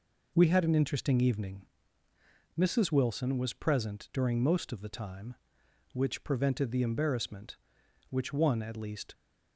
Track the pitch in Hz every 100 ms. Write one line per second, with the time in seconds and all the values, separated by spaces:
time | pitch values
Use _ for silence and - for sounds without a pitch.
0 | _ _ _ 170 170 185 165 156 147 139
1 | - 127 127 107 98 98 - _ _ _
2 | _ _ _ _ _ - 180 - 202 143
3 | 123 - 127 135 127 - - 139 110 101
4 | - 135 127 120 131 175 - 101 104 -
5 | 101 95 110 123 _ _ _ _ _ 127
6 | 131 - - 127 139 127 127 127 120 117
7 | 156 123 - 98 107 - _ _ _ _
8 | _ 131 127 139 156 117 110 113 107 107
9 | - - _ _ _